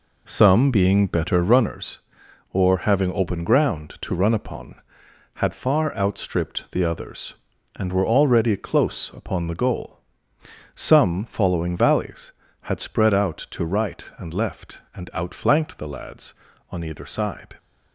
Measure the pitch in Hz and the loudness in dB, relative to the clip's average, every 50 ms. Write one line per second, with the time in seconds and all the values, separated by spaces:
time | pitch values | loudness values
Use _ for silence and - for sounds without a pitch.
0 | _ _ _ _ _ - - - 110 98 92 113 135 143 120 101 90 92 98 101 | _ _ _ _ _ -4 2 6 6 6 6 6 4 4 4 4 4 4 4 4
1 | 101 92 - 85 82 - 92 87 87 92 117 131 117 73 58 - - - - - | 2 2 0 -2 0 2 2 2 4 4 4 4 4 0 -4 -8 -10 -12 -12 -14
2 | _ _ _ _ - - - _ _ _ - 98 92 92 92 90 - 110 101 92 | _ _ _ _ -20 -20 -20 _ _ _ 0 2 2 2 2 2 2 0 2 2
3 | 95 90 - 98 92 85 90 82 82 90 117 143 156 135 87 76 78 82 - - | 2 0 0 0 0 0 -2 -4 0 2 2 2 2 0 -2 -4 -8 -12 -14 -14
4 | - - 92 85 92 110 117 107 - - 78 64 64 - - - _ _ _ _ | -8 -6 -2 0 2 2 2 0 -2 -6 -10 -10 -10 -14 -16 -20 _ _ _ _
5 | _ _ _ _ _ _ _ - - 95 - - - 127 143 156 156 151 - 107 | _ _ _ _ _ _ _ -4 -4 -4 -4 -4 -4 -2 -2 0 -2 -2 -2 -2
6 | 98 101 - - - - - 92 80 - _ - - _ - 90 87 82 82 - | -2 -2 -2 -4 -10 -4 -2 -2 -2 -2 _ -14 -14 _ -2 -2 0 0 -2 -4
7 | 58 57 - - - - - _ _ _ _ _ _ _ _ - 95 90 92 92 | -8 -12 -10 -10 -10 -10 -12 _ _ _ _ _ _ _ _ -6 -4 -2 0 0
8 | 95 80 113 131 151 135 123 117 110 120 104 - - - - 151 120 78 - - | 0 2 2 2 4 4 4 4 4 2 -2 -2 -2 -2 0 2 2 2 -2 -6
9 | - - - 65 _ - 95 90 85 82 85 - 120 131 107 65 - - - _ | -8 -8 -10 -14 _ -4 -2 -2 0 -2 -2 -2 0 -2 -2 -2 -6 -10 -16 _
10 | _ _ _ _ _ _ _ _ _ - - - - - _ - - - 156 151 | _ _ _ _ _ _ _ _ _ -20 -20 -20 -20 -20 _ 0 4 6 6 6
11 | 123 90 85 92 113 - - - 107 92 92 82 85 87 87 85 113 135 151 117 | 6 4 0 -2 -4 -6 -2 0 2 2 2 2 0 -2 0 2 2 2 2 0
12 | - - - - - - _ _ _ _ _ _ - - - - - - _ - | -2 -6 -12 -16 -18 -18 _ _ _ _ _ _ -6 -6 -4 -4 -4 -4 _ 2
13 | 110 110 101 98 101 90 80 - - _ - - 85 82 92 104 113 95 - - | 2 4 4 4 2 0 -2 -8 -14 _ -6 -4 -2 -2 0 -2 -2 -4 -6 -12
14 | - - - - 95 82 80 95 113 98 80 - - - - - _ _ _ 101 | -18 -20 -14 -10 -10 -6 -2 -2 -2 -2 -4 -10 -18 -18 -18 -18 _ _ _ -10
15 | 90 - - 90 87 87 - - - 107 135 160 156 - - - 80 76 69 60 | -10 -6 -4 -6 -6 -6 -8 -2 2 2 2 2 0 -4 -8 -10 -8 -8 -8 -8
16 | 55 55 57 - - - - _ _ _ _ _ _ _ - 87 82 78 76 - | -10 -12 -12 -12 -14 -14 -14 _ _ _ _ _ _ _ -6 -6 -4 -6 -6 -8
17 | 71 - - - 107 104 - - - _ - - _ _ _ _ _ _ | -8 -6 -4 -2 -2 -4 -4 -8 -16 _ -20 -20 _ _ _ _ _ _